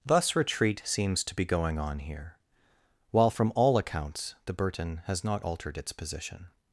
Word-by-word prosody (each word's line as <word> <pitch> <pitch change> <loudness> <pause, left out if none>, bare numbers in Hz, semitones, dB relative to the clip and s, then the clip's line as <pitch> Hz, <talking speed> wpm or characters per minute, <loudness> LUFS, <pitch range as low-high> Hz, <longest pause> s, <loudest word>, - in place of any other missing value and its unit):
Thus 175 +2 +5
retreat 110 -9 +2
seems 95 -3 +1
to - - -6
be 95 - 0
going 85 -3 0
on 75 -1 -4
here, 75 +3 -12 0.7
while 115 +1 +7
from 110 0 +1
all 125 +1 +6
accounts 80 -7 -4
the - - -4
Burton 85 -4 -4
has 95 -2 -3
not 105 -1 -2
altered 85 -1 -6
its - - -5
position. 90 - -9
95 Hz, 170 wpm, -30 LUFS, 80-110 Hz, 0.7 s, while